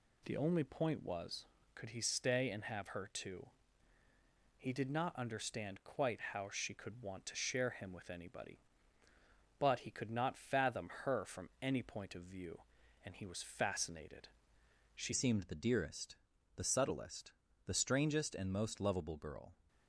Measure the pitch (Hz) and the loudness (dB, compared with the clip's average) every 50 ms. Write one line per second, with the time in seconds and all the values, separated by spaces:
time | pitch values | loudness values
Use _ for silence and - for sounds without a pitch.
0 | _ _ _ _ - - - - 135 165 180 170 143 - - - 160 160 147 - | _ _ _ _ -6 -4 0 2 2 4 4 4 2 0 0 0 2 2 2 0
1 | - - 90 85 87 - - - - - _ _ _ _ _ - - 107 110 117 | -2 -2 -2 -2 -2 -4 -8 -10 -10 -16 _ _ _ _ _ -10 -10 -8 -4 -2
2 | 110 - - - - 131 123 127 131 127 95 107 - - 117 104 98 - - 107 | 0 0 0 2 4 4 4 4 4 2 0 -4 -4 -4 -4 -4 -4 -4 -6 -6
3 | 95 - _ - - 98 92 87 - - _ _ _ _ _ _ _ _ - _ | -6 -4 _ -6 -6 -4 -8 -8 -10 -14 _ _ _ _ _ _ _ _ -20 _
4 | _ _ _ _ _ _ _ _ _ _ _ _ - 131 127 139 135 131 143 156 | _ _ _ _ _ _ _ _ _ _ _ _ -4 -2 0 0 0 0 2 0
5 | 170 175 - - 123 117 110 104 - - - 117 107 98 95 - _ - - - | 0 0 -2 -2 -4 -2 -2 -4 -4 -4 -4 -4 -6 -6 -8 -10 _ -10 0 2
6 | 143 123 104 - - - - 107 98 101 - - - - 107 - - 110 101 123 | 2 2 2 0 -4 -4 -4 -4 -4 -4 -4 -4 -4 -4 -6 -8 -10 -10 -10 -8
7 | 120 98 95 95 - - - - - - - 127 127 123 - - 104 95 90 85 | -8 -8 -8 -8 -10 -6 -4 -2 -2 0 2 2 2 2 0 -4 -8 -8 -8 -10
8 | - - 90 87 85 85 - - 50 - - - _ _ _ _ _ _ _ _ | -8 -10 -10 -8 -10 -10 -10 -10 -10 -10 -12 -16 _ _ _ _ _ _ _ _
9 | - - - - - - - - _ _ _ _ 143 139 127 - - 117 - - | -20 -20 -20 -20 -20 -20 -20 -20 _ _ _ _ 6 6 6 6 0 -10 -8 -6
10 | 120 104 113 120 123 131 - - - - - 135 135 127 113 101 87 85 - - | -6 -2 2 2 2 2 0 -4 -2 2 4 6 6 4 4 2 -4 -4 -8 -2
11 | - 139 131 107 90 - - 92 87 - - _ 131 135 135 127 110 - - 107 | 2 4 4 4 2 -2 -8 -10 -10 -10 -10 _ 2 2 2 2 2 -2 -4 -6
12 | 98 95 - 92 87 90 92 92 90 82 - - - _ _ _ - - - _ | -6 -4 -6 -10 -8 -8 -8 -6 -6 -6 -8 -10 -12 _ _ _ -20 -20 -20 _
13 | - 98 87 - 110 92 85 - - - - - 123 101 92 - - - 85 80 | -12 -12 -10 -8 -8 -6 -6 -8 -8 -8 0 2 2 2 4 0 -2 -2 -4 -10
14 | 76 - - - - - - _ _ _ _ - _ _ _ _ _ _ _ - | -10 -12 -12 -14 -16 -18 -20 _ _ _ _ -20 _ _ _ _ _ _ _ -8
15 | - - 120 - - 127 113 104 92 - 90 78 78 113 123 107 82 - - - | -4 -2 0 4 6 6 6 4 2 -2 -6 0 4 6 6 6 4 2 -4 -8
16 | - - - _ _ _ _ _ _ _ _ - 92 - - 127 135 - 80 65 | -10 -10 -12 _ _ _ _ _ _ _ _ -4 0 2 4 4 4 2 0 -4
17 | 55 - - - - - _ _ _ _ _ _ _ - 95 - - - 127 135 | -4 -8 -10 -12 -12 -14 _ _ _ _ _ _ _ -2 2 2 4 4 4 4
18 | 151 156 143 156 151 - - - 95 95 95 98 113 110 - - 95 101 95 92 | 6 4 4 2 0 0 -2 -2 0 0 2 2 2 0 0 2 4 4 4 4
19 | 80 82 80 73 - 76 67 53 - 92 - _ _ _ _ _ _ | 0 -2 -6 -4 -6 -8 -8 -8 -10 -14 -18 _ _ _ _ _ _